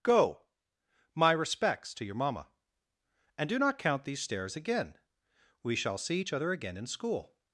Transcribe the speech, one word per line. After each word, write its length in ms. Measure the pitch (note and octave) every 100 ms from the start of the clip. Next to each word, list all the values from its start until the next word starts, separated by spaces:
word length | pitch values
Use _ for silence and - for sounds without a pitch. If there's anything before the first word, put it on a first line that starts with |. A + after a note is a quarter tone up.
Go! 440 | - A#3 A2+ - _ _ _ _ _ _ _
My 180 | D#3 E3
respects 600 | E3 D#3 - G#3+ C3 -
to 100 | -
your 100 | G2+
mamma. 320 | G#2+ C#3 G#2 - _ _ _ _ _ _ _ _ -
And 120 | D3+
do 100 | B3+
not 180 | C#4 C#4
count 260 | D#3+ C3+
these 180 | C#3 C#3
stairs 340 | - G2+ F#2+
again. 420 | D#3 D#3+ A#3 D#2 - _ _ _ _ _ _
We 120 | A#2+
shall 220 | A2+ A2+ G2
see 220 | - F3
each 120 | F#3
other 200 | C#3+ D#3+
again 260 | F#3 G2 F2+
in 80 | A#2+
school. 500 | - A#3 F#3+ - _ _